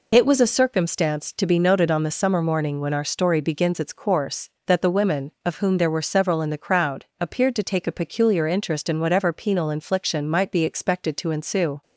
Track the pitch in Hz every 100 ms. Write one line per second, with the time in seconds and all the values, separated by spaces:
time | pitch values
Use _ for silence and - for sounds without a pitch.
0 | _ 233 240 269 233 - 254 190 170 -
1 | 156 151 - - 175 175 180 190 165 156
2 | 156 - 196 180 160 156 151 143 143 147
3 | 147 - 180 160 147 151 175 175 151 -
4 | - 170 139 - - _ - 180 185 190
5 | 208 143 139 _ 180 - 196 185 170 160
6 | 151 196 185 160 156 151 - 185 151 139
7 | - _ 175 - 254 240 196 185 - -
8 | 165 - 226 185 156 185 - 202 - 156
9 | 165 185 180 160 208 190 156 151 - 190
10 | - 151 147 165 196 180 160 - - 180
11 | - 147 170 156 - 196 165 143 _